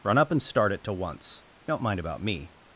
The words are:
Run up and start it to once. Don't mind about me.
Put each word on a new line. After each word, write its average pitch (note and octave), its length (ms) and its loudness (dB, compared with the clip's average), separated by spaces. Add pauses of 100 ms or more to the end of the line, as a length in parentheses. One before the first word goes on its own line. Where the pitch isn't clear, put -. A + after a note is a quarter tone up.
Run G#2 140 4
up D3+ 140 4
and D3+ 100 2
start G#2+ 300 2
it F#2+ 140 -4
to G#2+ 80 -2
once. F2+ 500 -6 (240)
Don't D#3 140 -2
mind G#2 180 0
about E2 240 -6
me. F#2 300 -4 (220)